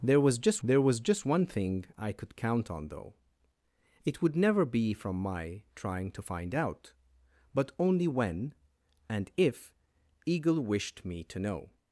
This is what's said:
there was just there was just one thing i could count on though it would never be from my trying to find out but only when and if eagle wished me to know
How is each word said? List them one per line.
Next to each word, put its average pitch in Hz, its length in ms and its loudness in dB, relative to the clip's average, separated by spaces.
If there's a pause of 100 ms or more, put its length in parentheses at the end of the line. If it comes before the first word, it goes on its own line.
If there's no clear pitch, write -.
there 135 160 6
was 135 200 4
just 214 240 0
there 131 160 6
was 131 200 4
just 202 260 0
one 170 200 4
thing 95 400 -2 (120)
i 107 160 -4
could - 240 -14
count 117 340 -2
on 78 160 -8
though - 280 -14 (880)
it - 160 -4
would 160 140 2
never 202 300 4
be 113 280 0
from 95 240 -6
my 92 460 -6 (120)
trying 92 380 -6
to - 80 -10
find 87 340 -6
out 135 380 -6 (600)
but 135 260 0
only 180 280 2
when 123 480 0 (540)
and 104 280 -2
if 165 360 0 (520)
eagle 160 360 2
wished 104 440 -2
me 85 200 -6
to - 140 -8
know 95 320 -4 (200)